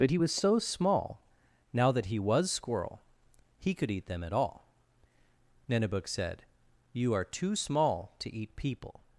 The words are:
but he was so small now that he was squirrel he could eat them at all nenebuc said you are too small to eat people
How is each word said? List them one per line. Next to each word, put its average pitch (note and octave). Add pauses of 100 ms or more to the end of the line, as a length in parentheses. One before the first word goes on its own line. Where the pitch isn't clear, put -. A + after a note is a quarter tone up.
but C3
he D#3
was E3+
so G#3+
small - (500)
now B2
that B2
he G#2+
was A#2
squirrel - (560)
he F#3+
could C3+
eat F#2+
them E2+
at E2
all A2+ (1000)
nenebuc G#2+
said F2 (480)
you A#2+
are F#2
too G3
small C#3+
to -
eat A2
people - (140)